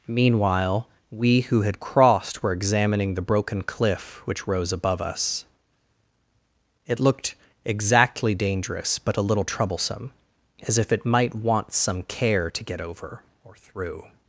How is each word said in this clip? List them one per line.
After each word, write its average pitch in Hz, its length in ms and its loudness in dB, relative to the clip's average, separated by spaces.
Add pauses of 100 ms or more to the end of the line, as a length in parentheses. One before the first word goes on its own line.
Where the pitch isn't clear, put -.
Meanwhile, 104 800 2 (220)
we 120 320 4
who 120 200 2
had 101 180 -2
crossed - 640 4
were 98 120 0
examining 101 600 0
the 92 80 -4
broken 104 400 0
cliff - 640 -2
which - 220 -6
rose 92 240 -2
above 92 300 -2
us. - 440 -6 (1400)
It 123 120 -2
looked 131 360 0 (300)
exactly 113 680 2
dangerous, 95 680 -4
but - 180 -2
a 110 40 0
little 104 220 0
troublesome, 104 680 -4 (560)
as 110 100 0
if - 140 0
it 110 140 0
might 120 300 2
want 110 380 -2
some 92 300 -2
care 98 460 -2
to - 160 -8
get 87 160 -8
over 85 440 -12 (200)
or - 120 -20
through. - 480 -10 (240)